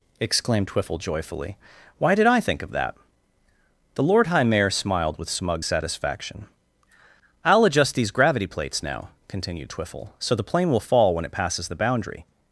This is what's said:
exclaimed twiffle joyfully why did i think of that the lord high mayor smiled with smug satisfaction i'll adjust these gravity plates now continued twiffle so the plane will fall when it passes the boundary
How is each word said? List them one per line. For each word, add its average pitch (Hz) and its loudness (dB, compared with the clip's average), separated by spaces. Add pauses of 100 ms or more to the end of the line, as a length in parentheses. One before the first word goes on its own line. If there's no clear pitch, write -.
(180)
exclaimed 110 0
twiffle 90 -4
joyfully 80 -6 (400)
why 170 2
did 214 4
i 240 4
think 85 -2
of - -12
that 67 -4 (1000)
the 135 0
lord 202 4
high 165 4
mayor 107 4
smiled 87 -2
with 80 -10
smug 82 -4
satisfaction - -6 (1000)
i'll 196 6
adjust 147 4
these 113 0
gravity 127 2
plates - -6
now 67 -8 (180)
continued 87 -8
twiffle - -10
so - -2
the 104 -2
plane 175 0
will 117 2
fall 110 4
when 82 -2
it - -10
passes 90 -4
the 85 -8
boundary 110 -4 (260)